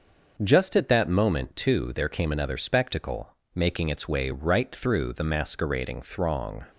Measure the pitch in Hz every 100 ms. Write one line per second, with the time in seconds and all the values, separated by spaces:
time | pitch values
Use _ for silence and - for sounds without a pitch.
0 | _ _ _ - 101 151 185 208 131 120
1 | 95 92 107 76 65 - - 110 62 60
2 | 73 - 80 76 69 64 - 127 127 80
3 | - 57 - _ _ 90 87 - 80 73
4 | - 71 65 67 78 95 127 - 127 101
5 | 62 - 80 76 73 - 76 67 65 62
6 | - - 85 71 53 53 -